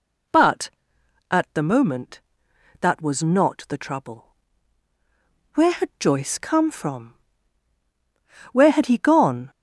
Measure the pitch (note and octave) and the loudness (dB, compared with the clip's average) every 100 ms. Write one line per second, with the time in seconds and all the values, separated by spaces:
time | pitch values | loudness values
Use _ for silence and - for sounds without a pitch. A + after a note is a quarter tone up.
0 | _ _ _ D#4+ F3+ - - _ _ _ | _ _ _ 2 2 0 -12 _ _ _
1 | _ _ _ F3+ - - D#3 B3 A#3 B2+ | _ _ _ -2 -2 -4 0 0 0 -4
2 | B2 - _ _ _ _ _ _ F3+ - | -10 -20 _ _ _ _ _ _ -4 -2
3 | D3+ C#3 D#3+ F#3+ D#3 - - C#3 - C3+ | -4 -2 0 0 0 -2 -14 -12 -10 -12
4 | B2+ A2+ _ _ _ _ _ _ _ _ | -12 -20 _ _ _ _ _ _ _ _
5 | _ _ _ _ _ - E4+ E4+ F4+ _ | _ _ _ _ _ 0 0 0 -8 _
6 | F3 C#3 C#3 - - D#4+ D#4+ - D#3+ B2+ | -2 -2 -4 -10 -2 -2 -2 -4 -10 -12
7 | A#2 _ _ _ _ _ _ _ _ _ | -18 _ _ _ _ _ _ _ _ _
8 | _ _ _ - - A#3+ D4+ D4 B3+ A#3+ | _ _ _ -20 -6 4 4 4 0 0
9 | - D#4+ F#3+ B2 C3 _ | 4 4 2 -2 -10 _